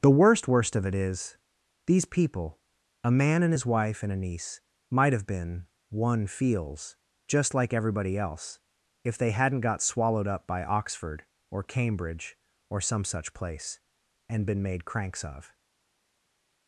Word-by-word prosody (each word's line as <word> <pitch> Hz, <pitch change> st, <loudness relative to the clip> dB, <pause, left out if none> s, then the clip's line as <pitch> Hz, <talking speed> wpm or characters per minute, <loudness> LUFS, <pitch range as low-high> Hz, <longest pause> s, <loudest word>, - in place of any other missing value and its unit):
The 140 Hz, 0 st, +9 dB
worst 210 Hz, 0 st, +8 dB
worst 120 Hz, -4 st, +4 dB
of 110 Hz, -, +1 dB
it 95 Hz, 0 st, -2 dB
is, 95 Hz, -1 st, -3 dB, 0.5 s
these 175 Hz, +1 st, +5 dB
people, 90 Hz, -, -1 dB, 0.5 s
a 120 Hz, -, +3 dB
man 145 Hz, +7 st, +5 dB
and 170 Hz, -1 st, +4 dB
his 135 Hz, -6 st, +1 dB
wife 110 Hz, -2 st, +1 dB
and 100 Hz, -2 st, -3 dB
a -, -, -3 dB
niece, 90 Hz, -3 st, -6 dB, 0.3 s
might 135 Hz, +2 st, +5 dB
have 110 Hz, -6 st, 0 dB
been, 90 Hz, -2 st, -6 dB, 0.2 s
one 110 Hz, 0 st, 0 dB
feels, 90 Hz, -, -2 dB, 0.3 s
just 145 Hz, -1 st, +3 dB
like 125 Hz, -2 st, +1 dB
everybody 105 Hz, -4 st, 0 dB
else, 95 Hz, -7 st, -6 dB, 0.4 s
if 115 Hz, -3 st, -3 dB
they 120 Hz, -2 st, +1 dB
hadn't 130 Hz, +4 st, +2 dB
got 115 Hz, -3 st, 0 dB
swallowed 115 Hz, -3 st, +2 dB
up 100 Hz, -1 st, -4 dB
by 90 Hz, 0 st, -3 dB
Oxford 85 Hz, -7 st, -4 dB, 0.3 s
or 100 Hz, +1 st, -5 dB
Cambridge 90 Hz, -, -4 dB, 0.3 s
or 105 Hz, -, -3 dB
some 105 Hz, +1 st, 0 dB
such -, -, -5 dB
place, 80 Hz, -4 st, -8 dB, 0.5 s
and 110 Hz, -3 st, -2 dB
been 100 Hz, -1 st, -1 dB
made 90 Hz, -3 st, -4 dB
cranks 95 Hz, -6 st, -5 dB
of. 70 Hz, -4 st, -15 dB
105 Hz, 160 wpm, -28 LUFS, 95-125 Hz, 0.5 s, The